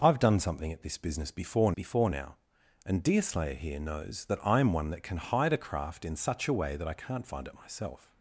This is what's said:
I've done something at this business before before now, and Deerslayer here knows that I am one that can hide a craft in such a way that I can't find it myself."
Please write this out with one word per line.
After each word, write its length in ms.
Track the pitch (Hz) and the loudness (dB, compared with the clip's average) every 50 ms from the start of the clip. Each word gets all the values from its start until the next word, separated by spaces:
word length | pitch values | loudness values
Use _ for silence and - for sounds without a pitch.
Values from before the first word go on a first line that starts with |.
| 143 | 8
I've 140 | 165 156 | 6 6
done 220 | 123 - 110 104 95 | 8 6 6 6 6
something 340 | - 92 80 69 80 80 | 4 0 -2 -2 -4 -6
at 100 | 80 - | -6 -6
this 140 | - 76 - | -8 -10 -10
business 340 | - - 85 76 80 76 - | -4 -4 -4 -2 -2 -4 -6
before 420 | - - 85 - - 117 110 104 | -6 -8 -10 -2 2 4 4 4
before 400 | 85 - 92 - - 120 117 104 | 4 0 -4 -2 2 2 2 2
now, 280 | 80 69 69 69 - _ _ _ _ _ _ _ _ _ _ | 2 -2 -6 -8 -14 _ _ _ _ _ _ _ _ _ _
and 180 | - 95 90 87 | -2 -2 2 2
Deerslayer 520 | 151 196 214 190 - - 90 80 73 65 | 4 2 4 2 0 -2 -2 -2 -2 -4
here 240 | 62 78 78 71 71 | -6 -6 -6 -4 -4
knows 480 | 76 78 76 76 78 90 104 - - | -4 -4 -4 -6 -6 -8 -10 -12 -4
that 100 | - 104 - - | -4 -4 -2 2
I 140 | 101 110 131 | 4 4 6
am 120 | 139 113 | 6 4
one 200 | 85 78 76 76 | 4 2 0 -2
that 120 | 82 - - | -6 -8 -8
can 140 | - 95 | -8 -6
hide 340 | 82 - - - 123 147 160 | -6 -4 -2 0 0 2 2
a 60 | 156 | 0
craft 480 | - - - - 76 71 73 - - - | -2 -2 -6 -6 -4 -4 -6 -8 -8 -6
in 100 | 82 78 | -6 -6
such 320 | - - - 123 - - | -4 -4 -4 -4 -4 -2
a 60 | - 135 | -2 0
way 240 | 101 80 71 71 | 0 0 -2 -4
that 100 | 73 85 | -4 -4
I 60 | 80 78 | -6 -6
can't 320 | - - - 127 123 - | -8 -8 -8 -6 -6 -6
find 220 | - - 69 67 | -8 -10 -10 -10
it 80 | - - | -10 -14
myself." 580 | - - - - - 107 82 64 - - _ _ _ | -16 -18 -16 -10 -8 -8 -8 -8 -12 -20 _ _ _